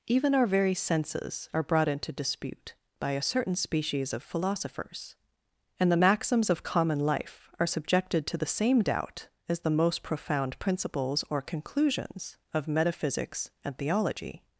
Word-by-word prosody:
Even 260 +4 +3
our 260 -3 +5
very 195 -1 +3
senses 160 -4 -2
are 160 - +1
brought 160 0 +3
into 145 -1 -2
dispute, 140 0 -5 0.3
by - - -2
a 140 0 -1
certain 210 - +1
species 155 - -1
of 115 +4 -4
philosophers; 190 +6 -4 0.6
and 180 -1 +5
the 175 +1 +5
maxims 210 +4 +5
of 175 -2 +2
common 165 -4 +1
life 150 +1 -2
are 170 - +3
subjected 165 0 +1
to 170 - -1
the 155 - -2
same 230 - +4
doubt - - -3 0.2
as 170 0 -2
the 160 - 0
most 165 +2 +2
profound 140 -4 -2
principles 150 -7 -1
or 145 -2 -1
conclusions 190 - -2 0.2
of 155 -1 -1
metaphysics 155 -2 -1
and 140 -2 -6
theology. 170 +10 -2
165 Hz, 150 wpm, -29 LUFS, 150-190 Hz, 0.6 s, our